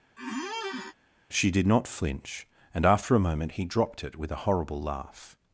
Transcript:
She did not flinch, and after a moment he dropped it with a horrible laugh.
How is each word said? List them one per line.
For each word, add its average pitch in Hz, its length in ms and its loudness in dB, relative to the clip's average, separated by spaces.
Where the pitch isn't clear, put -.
She - 180 2
did 92 160 2
not 113 220 4
flinch, - 580 -6
and 85 120 0
after 104 300 6
a 107 40 6
moment 80 340 0
he 95 100 -4
dropped - 400 -2
it 71 140 -10
with 80 140 -6
a - 120 -6
horrible 78 400 0
laugh. - 560 -10